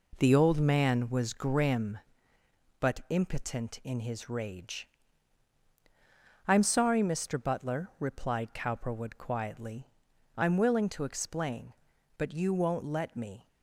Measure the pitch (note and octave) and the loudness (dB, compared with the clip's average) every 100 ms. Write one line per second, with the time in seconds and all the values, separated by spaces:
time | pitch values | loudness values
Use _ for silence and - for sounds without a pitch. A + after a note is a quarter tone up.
0 | _ - C3 C#3 D#3+ D#3 D3 C#3+ C#3 A#2+ | _ 2 6 8 6 4 4 4 4 2
1 | A#2 B2+ A2+ - C#3 C#3 D3 B2 G#2+ G#2+ | 0 -2 -2 -4 0 2 2 2 -2 -6
2 | _ _ _ _ _ _ _ _ C3 - | _ _ _ _ _ _ _ _ -2 -2
3 | - F3 F#3 D3 - B2+ A#2 - C3 B2 | -2 -2 0 -2 -4 -6 -6 -10 -6 -6
4 | A2+ A2+ - A#2+ G#2+ F#2 F#2+ - - _ | -4 -8 -6 -6 -6 -10 -12 -12 -14 _
5 | _ _ _ _ _ _ _ _ _ _ | _ _ _ _ _ _ _ _ _ _
6 | _ _ - _ - G3+ G#3 - A#3 A#3 | _ _ -20 _ 4 4 6 4 4 4
7 | G3 D#3+ - C#3+ C3+ B2+ B2+ B2+ F3 _ | 2 0 -2 -4 -2 -2 -2 -4 -6 _
8 | C#3 - C3+ A#2 A2+ - A#2+ A#2 B2+ A2+ | -6 -4 -2 -2 -4 -6 -4 -4 -4 -6
9 | A2+ - - A#2 A2 A2+ A2+ A2+ - _ | -8 -10 -6 -4 -4 -8 -12 -12 -16 _
10 | _ _ _ - E3+ F3+ A#3 A#3 G#3 - | _ _ _ 0 2 4 4 2 0 -2
11 | C#3 - - D#3+ D#3 A#2+ A#2+ - _ _ | -6 -4 -8 -4 -4 -6 -12 -20 _ _
12 | _ - D3+ D3+ F#3+ F#3 E3+ F3 C#3+ D#3 | _ -6 -4 0 0 2 0 0 -2 -4
13 | E3 - G#2+ G2 _ _ | -4 -6 -8 -12 _ _